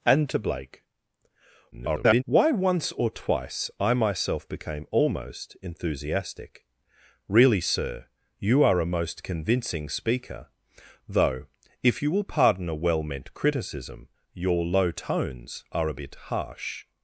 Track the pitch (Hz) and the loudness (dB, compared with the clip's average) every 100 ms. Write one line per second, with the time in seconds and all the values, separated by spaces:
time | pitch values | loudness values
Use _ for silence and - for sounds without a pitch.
0 | - 147 147 135 98 67 67 - _ _ | 4 4 2 0 -2 -4 -8 -18 _ _
1 | _ _ _ _ _ _ _ 57 76 78 | _ _ _ _ _ _ _ -8 -4 2
2 | - 120 127 147 294 226 185 180 - - | 4 4 4 4 4 2 2 0 -2 -2
3 | 120 - - 73 64 - - _ 101 123 | -2 -2 0 0 -2 -8 -10 _ 0 2
4 | 110 95 - 80 - 82 - 76 - 113 | 2 0 -2 -4 -4 -8 -6 -8 0 2
5 | 147 80 62 - - - 90 80 85 71 | 2 0 -6 -12 -18 -10 -10 -4 -4 -4
6 | 73 90 90 - - - _ _ _ _ | -2 -2 -4 -14 -16 -18 _ _ _ _
7 | _ _ - 190 131 101 - - 69 60 | _ _ 2 6 6 4 0 -2 -4 -6
8 | - _ _ _ 101 131 131 90 85 87 | -14 _ _ _ 2 4 4 4 2 0
9 | 85 - - 85 82 127 - 82 76 - | -2 -6 -6 -4 0 0 0 -6 -6 -4
10 | 110 127 - 58 65 _ _ - - - | -2 -4 -6 -14 -14 _ _ -20 -20 -20
11 | - 98 78 65 - _ _ _ 123 - | -2 2 2 0 -10 _ _ _ 0 0
12 | 143 190 202 - 120 95 87 78 85 80 | -2 -2 -2 2 4 4 -4 0 0 0
13 | 76 69 - - 147 139 - 71 65 58 | -2 -6 -10 -2 -2 -2 -6 -10 -10 -14
14 | 57 _ _ 90 90 87 85 95 92 - | -18 _ _ -4 0 0 2 2 2 -2
15 | - 175 92 62 58 - _ 85 80 69 | -4 -2 -2 -6 -12 -16 _ -2 -2 -2
16 | 69 - - 113 62 - - - - _ | -10 -12 -6 -4 -4 -8 -10 -10 -16 _